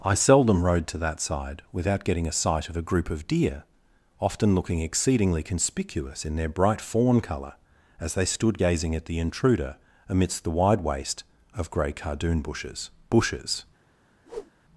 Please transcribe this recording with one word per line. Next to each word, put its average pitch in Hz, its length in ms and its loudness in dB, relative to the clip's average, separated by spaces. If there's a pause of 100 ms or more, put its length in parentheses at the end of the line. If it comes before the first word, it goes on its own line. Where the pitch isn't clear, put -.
I 104 120 2
seldom 110 500 6
rode 87 220 2
to - 100 -10
that 78 220 -4
side 71 420 -6 (100)
without 95 320 -2
getting 85 240 0
a 78 40 -4
sight 80 380 -2
of 82 80 -6
a 85 40 -2
group 85 300 0
of 76 160 -8
deer, 101 380 -2 (540)
often 101 360 2
looking 90 240 -2
exceedingly 90 640 0
conspicuous 85 840 -6
in 78 120 -4
their 80 120 -2
bright 95 320 2
fawn 120 400 2
colour 69 320 -10 (460)
as 80 160 -6
they 95 100 2
stood 110 320 0
gazing 85 400 2
at 78 100 -6
the 85 120 -4
intruder 82 580 0 (320)
amidst 92 360 0
the 85 60 -2
wide 92 300 4
waste 71 440 -6 (300)
of 90 160 -6
grey 73 220 -2
cardoon 80 480 -2
bushes - 500 -10 (200)
bushes. - 560 0 (1120)